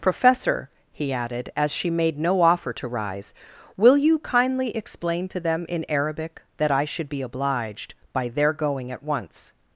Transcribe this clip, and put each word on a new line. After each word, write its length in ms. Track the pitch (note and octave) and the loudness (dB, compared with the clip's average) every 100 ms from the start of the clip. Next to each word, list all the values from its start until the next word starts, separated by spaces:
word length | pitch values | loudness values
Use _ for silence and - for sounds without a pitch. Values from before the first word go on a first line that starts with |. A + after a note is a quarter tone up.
Professor," 680 | F#3+ E3+ B3 B3+ - B2 B2+ _ _ | 0 4 4 4 0 -2 -6 _ _
he 220 | - C#3 | -6 -4
added, 360 | B2+ A#2+ A#2+ B2 | -2 -4 -6 -6
as 160 | - D3 | -2 0
she 180 | - F3 | 0 0
made 280 | E3 E3 D3 | 2 2 2
no 240 | E3 F#3+ | 0 4
offer 320 | E3 F3 - | 4 4 -2
to 140 | - B2 | -6 -4
rise, 460 | A#2+ G#2 G2 G2+ - - - - - | -4 -4 -4 -8 -10 -20 -20 -20 4
"will 200 | A3+ C#4+ | 6 6
you 220 | D4 D#4 | 4 2
kindly 560 | - B3 B3+ C4 C4 | 2 0 2 0 -2
explain 520 | - - - F3 E3+ F#3 | -4 -4 -4 -2 -2 -2
to 100 | F#3 | -2
them 260 | E3 E3 E3+ | -2 -2 -2
in 160 | E3+ - | -4 -2
Arabic 540 | D3 D3+ D#3 D#3 - _ _ | -2 -2 -4 -8 -10 _ _
that 140 | D3+ | 2
I 140 | C#3 | 2
should 220 | D3+ - D3 | 0 -4 -4
be 120 | C#3 | -4
obliged 720 | B2 C3 C#3 C3 A2 G#2 - - _ | -6 -2 -2 0 -4 -8 -12 -14 _
by 160 | C3+ B2 | -4 -2
their 260 | B2 D3 | 2 0
going 380 | D3+ D3+ C#3 B2 | 2 -2 -2 -6
at 120 | B2+ | -8
once?" 500 | D3 C#3 F#2+ - - _ _ | -2 -4 -2 -6 -6 _ _